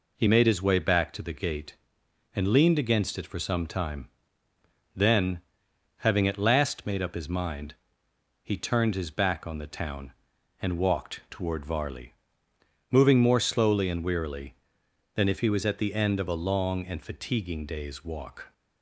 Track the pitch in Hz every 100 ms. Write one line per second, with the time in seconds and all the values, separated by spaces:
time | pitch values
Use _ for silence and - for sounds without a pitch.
0 | _ _ 107 113 113 92 95 92 82 87
1 | 82 - 82 80 87 76 73 - _ _
2 | _ _ _ - 95 123 170 156 113 110
3 | 95 - 85 85 - 90 82 95 80 71
4 | 62 _ _ _ _ _ _ _ _ -
5 | 104 110 92 90 _ _ _ _ _ _
6 | 113 104 98 101 104 131 143 - - 98
7 | 90 87 76 90 87 71 76 - _ _
8 | _ _ _ _ - 98 - 120 113 95
9 | 85 78 98 85 85 78 73 - 78 69
10 | 69 _ _ _ _ _ 95 85 92 78
11 | - - _ - 87 80 71 78 73 64
12 | 62 _ _ _ _ _ _ _ _ 127
13 | 139 127 120 123 - - 110 104 95 85
14 | 85 87 78 71 69 _ _ _ _ _
15 | _ - 98 95 113 101 104 101 104 101
16 | 107 98 90 82 90 98 92 92 87 87
17 | - - - 120 90 80 76 78 73 69
18 | 82 78 67 - - _ _ _